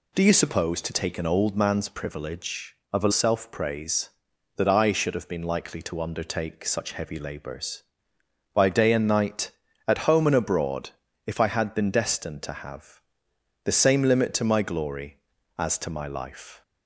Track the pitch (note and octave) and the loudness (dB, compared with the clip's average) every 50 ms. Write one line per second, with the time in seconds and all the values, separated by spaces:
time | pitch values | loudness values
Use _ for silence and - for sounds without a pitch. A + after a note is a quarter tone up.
0 | _ _ _ - F#3+ G#3 G#3 - - C#3+ - G2+ E2+ E2 E2+ - - - - - | _ _ _ 4 6 6 6 6 2 2 0 0 0 0 -2 -4 -6 -6 -4 -4
1 | G2 F2+ F2 - E2+ E2 F2 F#2+ G#2 G#2+ G2+ G#2 G#2 G2+ G2+ G2+ G2 - _ - | -4 -4 -4 -2 -2 0 2 2 2 0 2 2 2 2 2 0 -2 -6 _ -8
2 | - E2+ - D#2 D2+ D#2 E2+ F2 - - - - - - _ _ _ _ - G2+ | -8 -8 -6 -6 -8 -8 -8 -8 -10 -10 -10 -10 -12 -16 _ _ _ _ -4 0
3 | G2 G2+ G2+ - - A2+ A#2 A2+ - - - - E2 D2 C#2+ D2 D#2 D#2+ - - | 2 2 2 4 2 2 0 0 -4 -16 -8 -6 -6 -6 -4 -6 -6 -4 -4 -4
4 | - - _ _ _ _ _ _ _ _ _ - G2 F#2+ F#2+ G#2 A2 G#2+ G2 - | -4 -6 _ _ _ _ _ _ _ _ _ 0 2 4 4 4 4 2 2 0
5 | - - E2+ F2 - _ F2 E2+ E2+ E2+ E2+ E2+ - - - E2+ E2+ - - E2 | -2 -4 -4 -6 -8 _ -8 -6 -4 -2 -4 -4 -4 -6 -12 -10 -8 -8 -6 -4
6 | D#2+ E2 E2 D#2+ D#2 - - F2+ D#2+ D#2+ - _ - - - - - - - - | -4 -4 -4 -6 -6 -4 -4 -4 -4 -6 -8 _ -6 -6 -4 -4 -6 -8 -8 -8
7 | D#2+ - D#2+ D#2 D2 C#2+ D2 C#2+ - C2 B1+ - - - - - _ _ _ _ | -8 -8 -8 -8 -8 -8 -10 -10 -10 -12 -12 -10 -10 -12 -12 -14 _ _ _ _
8 | _ _ _ _ _ _ _ _ _ _ _ G#2 F#2+ G2 F2+ A#2 A2 A2+ A2+ A#2 | _ _ _ _ _ _ _ _ _ _ _ 4 4 6 6 6 6 6 4 4
9 | A2 G#2+ G#2+ G#2+ G#2 G2+ - - - - _ _ _ _ _ _ _ - A2 - | 4 4 4 4 2 0 -4 -8 -10 -10 _ _ _ _ _ _ _ 0 0 2
10 | - - D#3+ D#3+ D#3+ D3 C#3+ B2+ G#2 - F#2+ E2 D2 C#2 C2+ B1+ - - _ _ | 4 4 4 6 4 4 4 4 2 2 2 2 2 0 -2 -6 -8 -12 _ _
11 | _ _ _ _ _ - G2+ - A#2 G2+ - A2+ A2 G#2 - A2 G#2 G2 F#2+ G2+ | _ _ _ _ _ -8 2 2 2 2 4 0 0 0 0 -2 -2 2 0 0
12 | F#2+ - - - - E2 D2+ D2 - - D2+ - - C#2+ C#2+ C#2+ - - - _ | 0 0 -4 -4 -6 -10 -10 -10 -10 -12 -12 -12 -12 -12 -14 -14 -16 -20 -20 _
13 | _ _ _ _ _ _ _ _ _ _ _ _ _ G2+ - - - C3+ C3+ C#3 | _ _ _ _ _ _ _ _ _ _ _ _ _ -2 0 4 4 4 4 4
14 | C3+ C3 B2+ B2+ B2 - - - A#2 A2 A2 A2 G2+ - F2+ D#2+ D2+ D2 C#2 C#2+ | 4 4 4 4 2 -2 -2 -2 0 2 2 2 2 -2 -4 -4 -4 -4 -6 -8
15 | C#2+ D2 - _ _ _ _ _ _ _ _ - E2+ D#2+ - - - - D#2+ D2+ | -10 -12 -14 _ _ _ _ _ _ _ _ -4 -4 -4 -4 -4 -6 -8 -6 -6
16 | D2 C#2+ C#2 C2+ C2 C2 - - - - - - _ _ _ _ _ | -8 -6 -6 -8 -8 -10 -12 -18 -20 -20 -20 -20 _ _ _ _ _